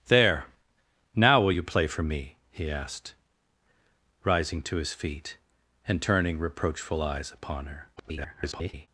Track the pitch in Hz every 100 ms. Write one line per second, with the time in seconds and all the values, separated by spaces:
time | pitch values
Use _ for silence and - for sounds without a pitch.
0 | - 123 110 80 - _ _ _ _ _
1 | _ - 117 135 98 90 85 98 78 -
2 | 78 76 65 _ _ - 80 73 67 -
3 | - _ _ _ _ _ _ _ _ _
4 | _ _ 98 87 80 85 - 87 76 -
5 | 82 73 - - _ _ _ _ - 92
6 | - 95 87 78 82 - 85 78 - 80
7 | 76 71 73 - - 73 71 73 - -
8 | - 76 76 - - 76 85 - -